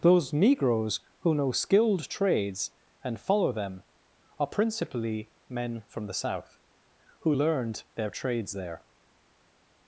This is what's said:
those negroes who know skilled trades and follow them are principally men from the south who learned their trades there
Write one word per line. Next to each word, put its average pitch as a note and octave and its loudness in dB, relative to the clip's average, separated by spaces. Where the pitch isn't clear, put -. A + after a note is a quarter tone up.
those F3 4
negroes C3 2
who D#3+ 2
know C#3 0
skilled G3 2
trades G#2 -2
and A#2 -4
follow G3 0
them G2 -6
are C#3+ -2
principally A#2 -2
men A#2+ -6
from G#2+ -8
the G2 -8
south G2 -6
who D#3 2
learned C3+ 0
their G#2+ -2
trades A#2+ -4
there F2+ -8